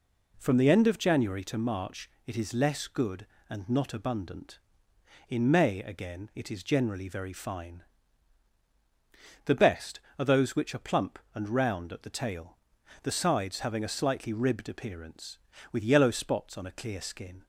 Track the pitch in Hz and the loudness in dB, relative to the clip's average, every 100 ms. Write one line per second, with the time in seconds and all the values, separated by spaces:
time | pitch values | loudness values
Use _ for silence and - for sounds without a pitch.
0 | _ _ _ - - 127 135 196 226 - | _ _ _ -4 2 6 8 8 6 4
1 | 185 156 107 95 92 113 117 101 95 - | 2 4 2 -2 -4 -4 -2 -4 -6 -12
2 | - _ - 117 107 117 147 139 - - | -18 _ -8 -6 -2 2 0 0 -6 -2
3 | 113 92 - _ _ 107 92 127 131 113 | -2 -2 -14 _ _ -10 0 0 0 -4
4 | 127 113 87 85 - - _ _ _ _ | -4 -4 -6 -12 -14 -20 _ _ _ _
5 | _ - _ 120 120 170 143 95 - 95 | _ -20 _ 2 4 6 4 2 -8 -10
6 | 90 87 107 - - 104 - 143 120 95 | -10 -10 -12 -12 -10 -10 0 2 2 -2
7 | 95 98 95 90 - 92 85 87 _ _ | -6 -8 -8 -8 -8 -8 -10 -16 _ _
8 | _ _ _ _ _ _ _ _ _ _ | _ _ _ _ _ _ _ _ _ _
9 | _ _ - - - 131 180 90 - - | _ _ -20 -12 -2 6 6 6 -10 -16
10 | _ - 131 135 131 - - 131 - 165 | _ -4 4 4 4 0 -4 -8 0 0
11 | 92 - _ 113 104 123 131 92 85 90 | 0 -8 _ -8 -2 2 2 0 -6 -12
12 | - - 117 87 82 _ _ _ _ - | -10 -6 -6 -6 -12 _ _ _ _ -8
13 | 135 - 180 131 95 - 120 110 107 - | -6 0 2 2 -2 -6 -4 -2 -4 0
14 | 143 135 120 107 127 110 - - 113 85 | 0 0 -4 0 0 0 -6 -10 -10 -10
15 | 82 - - - _ - - 123 107 143 | -14 -16 -16 -18 _ -20 -6 -4 4 6
16 | 131 - - 113 - - 92 - 120 95 | 6 2 -2 -4 -4 -12 -12 -10 -10 -8
17 | - - 92 92 | -10 -12 -14 -14